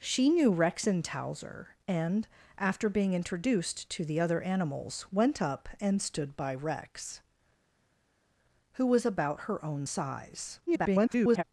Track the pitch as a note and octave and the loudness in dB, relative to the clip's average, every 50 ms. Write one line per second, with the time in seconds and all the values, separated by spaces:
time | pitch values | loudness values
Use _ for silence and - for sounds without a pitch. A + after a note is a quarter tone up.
0 | - - - - B3+ C#4+ E4+ F4 D4+ A#3 F3+ E3 E3 E3+ - - - A3 F#3+ F3 | -6 -4 0 2 4 6 6 6 6 6 6 6 4 2 2 0 0 0 0 0
1 | D#3 - - C3+ C3 C3+ D3+ - - - - - E3+ - - _ _ - F#3 E3 | -2 -4 -6 -6 -6 -6 -8 -10 -12 -14 -14 -14 -16 -18 -20 _ _ -2 0 0
2 | D#3+ E3+ F#3+ G#3+ A3 _ _ - - _ - - G3 F#3+ F#3+ - - G#3 F#3+ G#3 | 0 2 0 0 -2 _ _ -20 -20 _ -8 -2 -2 -2 -2 0 -2 0 0 2
3 | G3+ F#3+ F3+ F3 F3 - F#3+ F3 E3+ B3+ B3 F#3 E3 - - - - _ - - | 0 2 0 -2 -2 -4 -6 -2 0 2 2 2 0 -2 -8 -10 -10 _ -6 -6
4 | E3 D3 D3+ D#3+ E3+ E3 E3+ - - F#3 F#3 F#3+ F3 D3 C3+ C3+ - - - - | -4 -2 0 0 2 2 0 -2 -2 -2 -2 0 0 -2 -4 -6 -8 -10 -10 -12
5 | - - F#3+ G3 A3+ C4+ D4 - F#3 C#3+ C#3 - _ - - _ G3+ G3+ G3 G3 | -12 -2 2 4 4 4 4 0 -2 -2 -2 -6 _ -16 -12 _ 0 0 0 0
6 | - - - D#3+ D3 C#3 C#3+ - D3 C3+ C3 C3 C#3+ D#3+ C#3+ A#2+ - - _ - | 0 -2 -4 -4 -6 -6 -6 -6 -6 -6 -6 -4 -4 -4 -4 -4 -8 -14 _ -14
7 | - - - - _ _ _ _ _ _ _ _ _ _ _ _ _ _ _ _ | -14 -14 -14 -16 _ _ _ _ _ _ _ _ _ _ _ _ _ _ _ _
8 | _ _ _ _ _ _ _ _ _ _ _ _ _ _ _ - B3+ B3 B3 A#3+ | _ _ _ _ _ _ _ _ _ _ _ _ _ _ _ -2 2 4 4 4
9 | A#3 A#3 G3 F3 D3+ C#3+ D3 - - - G3+ - - D3+ D3+ C#3+ C#3+ C#3 - - | 4 2 0 0 0 -2 -2 -4 -4 -6 -6 -4 -4 -6 -4 -4 -6 -4 -4 -4
10 | D#3 C3+ B2+ A#2 A2 - - - - - - - _ E4+ E4+ - E3 G3+ F#3+ F#3+ | -4 -4 -6 -10 -12 -14 -14 -14 -14 -14 -14 -10 _ 0 0 2 2 4 6 4
11 | G#3+ B3 - B3 A3 A#3+ A#3 G3 E3 _ | 4 4 4 4 4 4 4 4 2 _